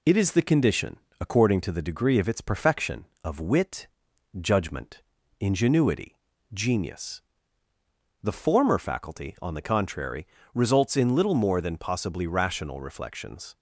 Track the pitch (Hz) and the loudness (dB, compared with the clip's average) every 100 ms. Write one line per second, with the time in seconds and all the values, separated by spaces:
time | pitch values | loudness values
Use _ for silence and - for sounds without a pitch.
0 | - 196 196 170 - 151 123 - - - | 4 4 4 2 2 4 4 2 -6 -12
1 | _ _ - 120 107 95 98 85 80 78 | _ _ 0 6 6 4 0 -4 -4 -2
2 | 127 123 95 - - 101 156 151 - 62 | 2 2 2 -4 -4 0 0 0 -6 -8
3 | - _ 80 71 80 151 190 - - _ | -14 _ -10 -6 0 0 0 -8 -18 _
4 | _ _ _ 92 85 98 78 69 55 - | _ _ _ -8 2 2 2 -10 -12 -20
5 | _ _ _ _ 98 92 120 160 131 71 | _ _ _ _ -2 2 4 4 4 0
6 | - _ _ _ _ 98 113 117 78 - | -8 _ _ _ _ -4 0 0 -2 -8
7 | - - _ _ _ _ _ _ _ _ | -14 -14 _ _ _ _ _ _ _ _
8 | _ _ 104 - - 208 285 120 - 64 | _ _ -6 -2 2 4 4 0 -2 -8
9 | - - 69 - 87 76 - 110 98 - | -8 -12 -12 -10 -8 -8 0 0 0 -6
10 | 65 64 - _ _ 120 117 135 135 139 | -8 -8 -12 _ _ -2 2 2 2 0
11 | 123 131 202 151 101 90 85 82 - 90 | 2 2 2 2 2 0 -2 -6 -6 -6
12 | 95 85 85 90 92 - 76 67 67 - | -6 -4 -2 -2 -2 -4 -8 -10 -12 -10
13 | - - - - - - | -12 -12 -14 -16 -18 -20